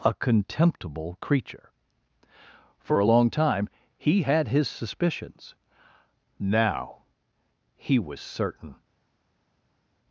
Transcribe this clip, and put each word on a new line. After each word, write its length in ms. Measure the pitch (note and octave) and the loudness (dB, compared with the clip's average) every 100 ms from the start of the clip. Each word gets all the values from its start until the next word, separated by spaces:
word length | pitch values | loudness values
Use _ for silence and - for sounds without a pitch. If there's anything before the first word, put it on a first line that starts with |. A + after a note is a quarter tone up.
A 120 | A2+ | 0
contemptible 1000 | G#2+ - A2+ - - E3+ - D#2+ D2 D#2+ - | 0 2 2 0 2 2 2 -10 -8 -8 -10
creature. 500 | - C#3+ - - - _ _ _ _ _ _ _ - - _ _ | -2 -2 -2 -20 -20 _ _ _ _ _ _ _ -20 -20 _ _
For 180 | - D3+ | 0 2
a 80 | |
long 260 | A2 A#2 A#2+ | 6 6 4
time 380 | D3 D#3 G2 G2+ _ _ _ | 2 0 0 -4 _ _ _
he 240 | D3 G3 | 0 0
had 260 | C3 D#3 B2+ | 2 0 0
his 220 | C#3 C#3+ | 0 -2
suspicions. 880 | - A2 - F3 - D2+ - - _ _ _ _ _ _ _ _ _ | -6 -10 -2 -2 -2 -12 -16 -20 _ _ _ _ _ _ _ _ _
Now 600 | G2 A2 A2 C#2 - - _ _ _ _ _ _ _ | 0 2 2 -2 -10 -16 _ _ _ _ _ _ _
he 240 | _ - C3 | _ 0 0
was 220 | D#2+ C#2+ | 0 -12
certain. 580 | - - G2+ - D2+ C2+ _ _ _ _ _ _ _ _ _ _ _ _ _ | -12 -4 -6 -6 -16 -18 _ _ _ _ _ _ _ _ _ _ _ _ _